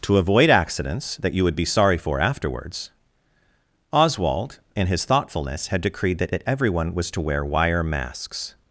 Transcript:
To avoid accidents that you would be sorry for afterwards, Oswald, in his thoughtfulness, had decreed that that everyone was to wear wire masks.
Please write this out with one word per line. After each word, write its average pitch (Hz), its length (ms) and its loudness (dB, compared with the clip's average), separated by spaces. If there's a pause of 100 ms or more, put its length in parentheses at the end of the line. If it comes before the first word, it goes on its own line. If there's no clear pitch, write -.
To 101 140 4
avoid 101 320 6
accidents 87 680 0
that 92 160 -2
you 92 100 2
would 85 120 2
be 80 100 0
sorry 98 320 2
for 71 220 -4
afterwards, 78 720 -4 (1000)
Oswald, 110 640 0 (160)
in 95 120 2
his 90 180 0
thoughtfulness, 73 640 -2
had 92 140 -2
decreed 90 360 -2
that 90 140 -2
that - 160 -4
everyone 95 480 0
was 87 180 -2
to - 80 -4
wear 73 240 -2
wire 82 400 0
masks. 69 720 -8 (140)